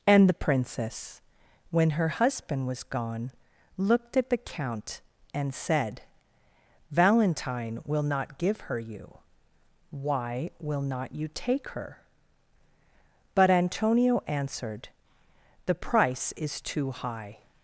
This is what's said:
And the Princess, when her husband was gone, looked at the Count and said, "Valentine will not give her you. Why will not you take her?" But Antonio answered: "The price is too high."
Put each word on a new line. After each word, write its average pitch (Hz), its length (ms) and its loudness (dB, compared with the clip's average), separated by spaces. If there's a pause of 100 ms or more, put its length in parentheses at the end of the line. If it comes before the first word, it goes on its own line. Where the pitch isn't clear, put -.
And 202 200 10
the 185 60 6
Princess, - 880 -2 (480)
when 165 220 4
her 160 180 0
husband 147 580 -2
was 127 160 -6
gone, 117 480 -6 (460)
looked 220 400 0
at 254 120 0
the 240 80 2
Count - 640 -8 (320)
and 139 200 -2
said, 139 480 -2 (880)
"Valentine 151 960 2
will 151 180 0
not 143 340 -4
give 202 240 -2
her - 180 -6
you. - 400 -12 (720)
Why 135 680 -4
will 147 220 -4
not 131 320 -4
you 151 140 -6
take - 420 -4
her?" - 300 -10 (1400)
But 190 140 6
Antonio 220 760 2
answered: 135 640 -6 (760)
"The 175 100 0
price 151 580 0
is - 280 -6
too 135 320 -4
high." 113 480 -8 (240)